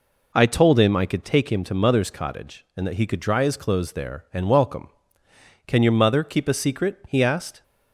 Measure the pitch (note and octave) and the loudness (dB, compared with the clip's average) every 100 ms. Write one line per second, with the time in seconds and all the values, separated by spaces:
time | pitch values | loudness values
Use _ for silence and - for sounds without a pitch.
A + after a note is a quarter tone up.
0 | _ _ _ A#2 A#2 - E3 B2 G#2 G2+ | _ _ _ 0 2 4 4 6 4 2
1 | F#2 F#2+ - D3+ - G#2 F2 F#2+ A2 A#2+ | -2 -4 0 -2 0 -6 -4 0 2 2
2 | F#2 - D2 - D2 - _ - F#2 F2+ | -2 -6 -10 -10 -16 -20 _ -8 -6 -4
3 | A2 F#2 G#2+ A2 C#3+ C#3 - F#2 E2+ - | -4 -4 -2 0 -2 -2 -2 -2 -2 -8
4 | C2 C2+ _ F2+ F#2 C#3 B2+ - - _ | -10 -12 _ -6 2 2 2 -6 -14 _
5 | _ _ _ _ - _ - B2 A#2 A2+ | _ _ _ _ -20 _ -2 2 4 4
6 | A2 C3+ D#3+ D3+ C#3+ C3 C#3+ C3+ F#3+ G3 | 2 2 -2 -4 -2 -2 -4 -2 -6 -6
7 | - C3+ B2 D#3+ - - _ _ _ | -6 0 0 -2 -10 -20 _ _ _